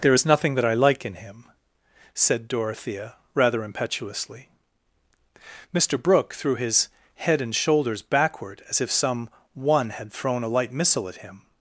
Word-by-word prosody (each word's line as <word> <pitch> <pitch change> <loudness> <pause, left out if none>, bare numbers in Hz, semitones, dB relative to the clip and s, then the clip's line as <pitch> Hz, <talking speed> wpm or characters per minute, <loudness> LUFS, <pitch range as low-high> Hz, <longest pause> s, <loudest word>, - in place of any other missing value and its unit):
"There 135 -2 +6
is 130 - +5
nothing 150 -2 +3
that 125 - +1
I 115 -1 +2
like 135 +2 +4
in 95 - -8
him," 110 +6 -18 0.7
said 115 -1 +2
Dorothea, 115 -4 -6 0.2
rather 120 -4 +2
impetuously. 105 - -6 1.3
Mister 175 - +3
Brooke 185 +2 +3
threw 135 -4 -2
his 115 -2 +3 0.3
head 155 -4 +1
and 115 -3 -4
shoulders 140 - +1
backward 140 +8 -1
as - - +2
if - - -3
some 120 -2 0 0.3
one 140 -2 +1
had 110 0 -12
thrown 125 -2 -3
a 115 - -4
light 125 +1 -1
missile 165 - +2
at - - -14
him. 95 +1 -19
125 Hz, 160 wpm, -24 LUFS, 115-145 Hz, 1.3 s, There